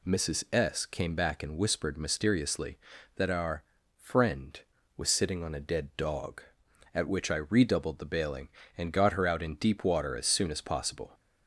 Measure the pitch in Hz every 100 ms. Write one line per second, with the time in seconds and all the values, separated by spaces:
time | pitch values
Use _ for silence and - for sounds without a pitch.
0 | 92 92 - - - 123 104 - - -
1 | 85 80 82 76 80 78 107 - 78 71
2 | 76 - 107 92 69 - 71 76 - -
3 | - - 95 87 82 78 _ _ _ _
4 | - 127 117 69 67 - _ _ _ -
5 | - - 92 90 82 76 73 80 71 -
6 | 76 73 76 - - _ _ _ - 92
7 | 78 92 - 78 76 113 120 90 80 71
8 | 76 82 78 67 71 - - - 85 95
9 | 101 95 90 82 82 76 110 104 95 82
10 | 73 62 - - 87 76 - 69 - -
11 | - - _ _